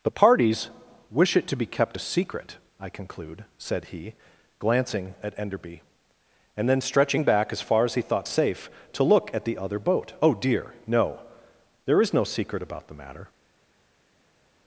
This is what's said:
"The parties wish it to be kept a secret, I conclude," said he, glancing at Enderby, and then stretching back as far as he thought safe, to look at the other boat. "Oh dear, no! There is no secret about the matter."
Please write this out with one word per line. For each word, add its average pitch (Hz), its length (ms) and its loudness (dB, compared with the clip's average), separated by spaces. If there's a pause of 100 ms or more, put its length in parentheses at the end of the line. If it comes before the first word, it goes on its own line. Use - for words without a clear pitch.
"The - 80 0
parties 165 600 4 (400)
wish 101 260 2
it 170 100 0
to - 80 -4
be 120 120 -4
kept - 300 -2
a - 40 -6
secret, - 600 -6 (200)
I 98 100 -12
conclude," 87 560 -12 (120)
said 90 300 -4
he, 90 280 -12 (460)
glancing 107 600 0
at 104 160 -8
Enderby, 92 460 -8 (720)
and 110 120 0
then 131 120 4
stretching 143 440 2
back 107 260 2
as - 160 -6
far 113 160 4
as 123 120 0
he 123 60 2
thought 104 280 -2
safe, 117 420 -2 (240)
to - 100 0
look 175 300 4
at 110 120 -4
the 117 120 -2
other 98 220 -4
boat. 160 420 -2
"Oh 147 140 6
dear, 107 400 0 (100)
no! 107 360 0 (680)
There 160 140 4
is 226 120 0
no 117 120 2
secret 98 360 -4
about 76 280 -12
the 76 100 -14
matter." 71 260 -14 (1400)